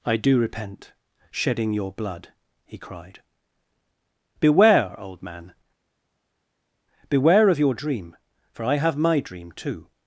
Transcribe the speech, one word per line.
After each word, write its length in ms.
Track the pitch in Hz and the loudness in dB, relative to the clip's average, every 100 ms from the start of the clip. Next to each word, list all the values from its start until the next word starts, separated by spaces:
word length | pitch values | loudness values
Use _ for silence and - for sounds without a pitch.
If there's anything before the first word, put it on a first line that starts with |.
"I 140 | - 113 | -2 0
do 220 | 135 131 | 2 2
repent 540 | 113 - 101 98 - _ _ _ _ | 2 -4 -12 -14 -20 _ _ _ _
shedding 440 | - 139 113 110 | -6 -4 -2 -2
your 180 | 104 98 | -2 -4
blood!" 360 | 92 104 85 - _ _ _ | -6 -8 -10 -16 _ _ _
he 120 | _ 98 | _ -18
cried. 440 | - 90 87 - _ _ _ _ _ _ _ _ _ _ _ _ | -16 -16 -16 -20 _ _ _ _ _ _ _ _ _ _ _ _
"Beware, 600 | 151 151 220 175 95 - | 2 6 6 6 2 -8
old 220 | 98 92 | -14 -12
man, 320 | 92 85 87 _ _ _ _ _ _ _ _ _ _ _ _ _ _ _ _ | -12 -14 -16 _ _ _ _ _ _ _ _ _ _ _ _ _ _ _ _
beware 400 | 139 147 196 214 | 2 4 6 4
of 100 | 143 | 4
your 160 | 143 | 0
dream, 420 | 113 143 120 85 - _ _ _ | 0 -4 -6 -8 -20 _ _ _
for 120 | - | -8
I 120 | 117 | -4
have 220 | 143 160 143 | 0 -2 0
my 220 | 165 156 | 0 0
dream, 320 | 139 90 85 | -2 -14 -14
too. 380 | - 151 90 - _ | -10 -8 -10 -12 _